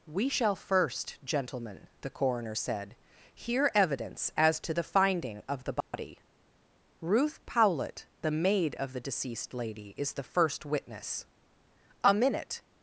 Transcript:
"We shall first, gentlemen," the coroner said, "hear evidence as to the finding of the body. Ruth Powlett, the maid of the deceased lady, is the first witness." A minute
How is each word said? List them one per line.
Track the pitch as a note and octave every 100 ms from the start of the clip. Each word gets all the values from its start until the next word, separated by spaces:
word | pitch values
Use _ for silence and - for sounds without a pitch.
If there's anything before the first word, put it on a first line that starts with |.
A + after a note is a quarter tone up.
"We | - D#3 C4
shall | - A3+
first, | G3 - F#3+ D3+ - - -
gentlemen," | C3 D3+ B2+ B2 A#2 F#2+ - _
the | C3+
coroner | - C3+ B2 A2+
said, | G#2+ - G#2+ G2+ - _ - -
"hear | - - B3 C#4+
evidence | G#3 F3+ C#3+ G#2+ - - -
as | D#3+ D#3+
to | -
the | D#3+
finding | D#3+ G3 G3 F3+ C3+ G#2 -
of | C3+
the | C3
body. | B2 - - D2+ E2 _ _ _ _ _ _ _ _
Ruth | D#3+ A3 D4+ -
Powlett, | - A#3 G#3+ D#3 G#2+ - - _
the | D#3
maid | D3+ F3+ G#3 D#3+ -
of | C3+
the | B2+
deceased | C3+ - B2+ A#2 -
lady, | B2 A2+ G#2+ G#2 G2
is | C#3
the | -
first | C3 - D#3+ -
witness." | D3 C#3+ - G#2 - - - _ _ _ _ _ _ _
A | -
minute | G3+ C4 D#3 - - _ _